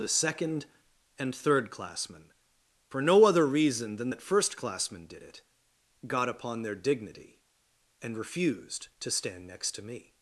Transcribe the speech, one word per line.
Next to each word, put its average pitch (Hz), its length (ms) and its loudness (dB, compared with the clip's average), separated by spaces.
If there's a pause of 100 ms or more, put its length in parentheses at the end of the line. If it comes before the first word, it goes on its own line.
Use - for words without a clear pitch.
The 107 60 -8
second 156 580 -2 (540)
and 131 160 -4
third 135 340 2
classmen, 85 640 -12 (560)
for 135 140 -4
no 190 220 10
other 170 200 6
reason 127 520 2
than 120 120 -4
that 120 160 -4
first - 340 0
classmen 92 520 -6
did 80 160 -18
it, - 180 -20 (640)
"got 123 220 -2
upon 117 340 -8
their 107 140 -6
dignity, 104 640 -4 (600)
and 117 160 -8
refused - 720 -4 (100)
to - 100 -8
stand 90 380 -6
next 90 240 -8
to 98 100 -14
me. 113 400 -16